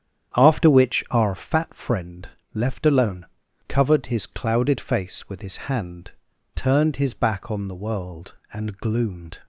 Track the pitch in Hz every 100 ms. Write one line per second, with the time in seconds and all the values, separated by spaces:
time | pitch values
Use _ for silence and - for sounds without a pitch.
0 | _ _ _ - 143 - 160 131 127 -
1 | - 117 107 95 - 160 165 - - 104
2 | 87 87 - _ _ 107 120 - 156 139
3 | 113 90 - _ _ _ - 143 139 151
4 | - 120 - - 117 117 123 139 - 113
5 | 92 - - 95 101 - - 131 90 87
6 | - - _ _ _ - 127 139 156 147
7 | 139 - 117 104 - 107 98 92 104 104
8 | 90 82 87 - _ 107 107 98 113 113
9 | 113 87 82 -